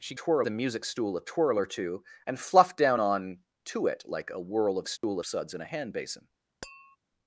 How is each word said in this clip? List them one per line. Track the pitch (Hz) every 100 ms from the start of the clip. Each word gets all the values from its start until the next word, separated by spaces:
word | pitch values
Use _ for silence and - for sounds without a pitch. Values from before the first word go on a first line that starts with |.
She | -
twirl | 131 - 156
the | 113
music | 107 127 110
stool | - - 107 87
a |
twirl | - - 151 104
or |
two | 95 - 87 92 - - -
and | 131
fluffed | - 185 180 -
down | 139 120
on | 104 101 92 90 _ _ -
to | - 104
it | -
like | - 80 -
a | 95
whirl | 90 110 104 92
of | 87
stool | - 110 95 -
suds | 87 78
in | 85
a | 82
hand | 160 123
basin. | 90 65 - _ _ _ _ - - 1077 1077 _ _